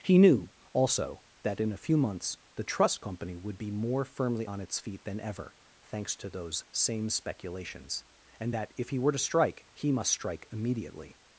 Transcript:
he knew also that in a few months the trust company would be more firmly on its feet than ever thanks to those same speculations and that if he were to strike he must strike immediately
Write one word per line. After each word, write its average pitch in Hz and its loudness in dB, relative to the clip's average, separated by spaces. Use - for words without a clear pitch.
he 185 8
knew 180 10
also 98 0
that 101 -2
in 110 2
a 98 -6
few 160 0
months 107 0
the 107 -6
trust - 0
company 90 -8
would 95 -8
be 104 -6
more 117 -2
firmly 120 -2
on 101 -6
its - -8
feet - -10
than 104 -6
ever 98 -8
thanks - -8
to 98 -10
those 87 -8
same 110 -2
speculations 87 -8
and 117 -2
that 110 -4
if 123 -4
he 135 -2
were 139 4
to 139 -4
strike - 2
he 147 0
must 117 0
strike - -4
immediately 98 -6